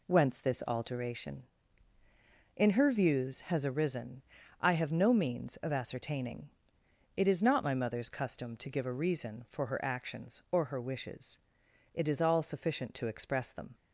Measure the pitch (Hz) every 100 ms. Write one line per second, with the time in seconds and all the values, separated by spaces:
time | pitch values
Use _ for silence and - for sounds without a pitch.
0 | - 180 139 - 135 120 - 117 117 123
1 | 120 120 143 139 123 _ _ _ _ _
2 | _ _ _ _ _ - 208 196 285 220
3 | 175 139 131 131 - 165 139 131 151 127
4 | 113 135 _ - - - 175 165 156 165
5 | 208 233 143 120 123 - - 139 120 127
6 | - 139 123 - 147 _ _ _ _ _
7 | _ - 190 180 226 277 147 131 123 120
8 | 113 - 135 - 120 113 139 139 127 123
9 | 175 170 113 107 120 - 120 131 135 127
10 | - 117 113 - _ 180 139 135 120 131
11 | - - - - _ _ _ _ _ -
12 | 151 143 165 165 151 147 165 - 120 -
13 | 117 - - 135 123 - - - _